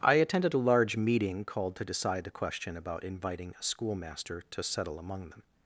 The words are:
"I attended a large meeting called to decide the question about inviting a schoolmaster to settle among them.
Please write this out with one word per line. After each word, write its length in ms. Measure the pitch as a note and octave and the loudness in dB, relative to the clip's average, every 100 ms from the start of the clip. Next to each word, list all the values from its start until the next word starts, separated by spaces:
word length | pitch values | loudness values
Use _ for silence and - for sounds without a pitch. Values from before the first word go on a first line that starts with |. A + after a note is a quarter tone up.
"I 120 | - | 6
attended 400 | D3+ D#3 F#3 F3+ | 6 6 4 2
a 100 | C#3 | 4
large 320 | B2 A#2+ A2 A2+ | 6 6 6 2
meeting 480 | A2 A#2 G2 F#2 | 4 4 2 -2
called 300 | G#2 - F#2 | -4 -2 -4
to 100 | F#2 | -4
decide 380 | F#2 F2+ G2 F#2 | -6 -2 0 -2
the 80 | E2+ | -4
question 440 | - E2+ - - | -4 -4 -4 -6
about 280 | E2+ E2+ E2 | -6 -6 -6
inviting 500 | F#2 F#2+ F#2 F2+ F2+ | -6 -4 -4 -6 -8
a 100 | - | -6
schoolmaster 800 | - - A2+ G2 E2 D2+ - E2+ - | -4 -2 -2 -2 -6 -10 -8 -10 -8
to 140 | - | -6
settle 340 | F2 - F2 D#2 | -2 -2 -4 -6
among 320 | F2 F#2+ F2 | -8 -8 -10
them. 140 | - _ _ | -16 _ _